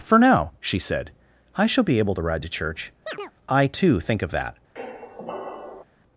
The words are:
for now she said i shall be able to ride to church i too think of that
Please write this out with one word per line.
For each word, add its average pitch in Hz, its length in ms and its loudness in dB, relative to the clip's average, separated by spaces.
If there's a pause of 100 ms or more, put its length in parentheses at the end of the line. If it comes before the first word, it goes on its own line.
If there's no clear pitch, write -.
for 220 140 4
now 214 320 6 (100)
she - 200 -2
said 71 320 -2 (460)
i 208 100 2
shall 247 160 2
be 139 160 2
able 101 160 2
to 90 80 -4
ride 82 200 -2
to 82 40 -8
church - 460 -6 (540)
i 135 200 2
too 135 320 4
think 104 240 -2
of 80 80 -6
that 65 260 -6 (1600)